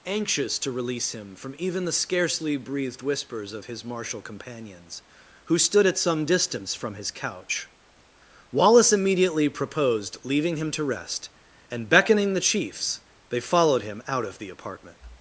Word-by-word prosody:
Anxious 200 -6 -1
to 135 - -4
release 125 -1 -3
him 100 -4 -13
from 135 +8 -12
even 185 +1 -3
the 165 - -3
scarcely 160 -5 0
breathed 130 -1 -6
whispers 120 -7 -5
of 110 -3 -11
his 115 +1 -11
martial 115 -1 -8
companions, 105 -6 -14 0.4
who 165 - +2
stood 190 +5 +5
at 185 0 +1
some 170 -4 +1
distance 160 - 0
from 115 -4 -8
his 105 -2 -5
couch, - - -6 0.8
Wallace 230 +1 +7
immediately 185 -6 +3
proposed 130 -8 -2
leaving 150 +5 -1
him 155 0 -4
to 155 - -2
rest, 130 -4 -5 0.4
and 115 -2 -8
beckoning 200 +2 +6
the 180 - 0
chiefs, - - 0 0.3
they 120 - -2
followed 155 0 +3
him 105 0 -11
out - - -2
of - - -11
the - - -12
apartment. - - -15
140 Hz, 160 wpm, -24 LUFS, 120-180 Hz, 0.8 s, Wallace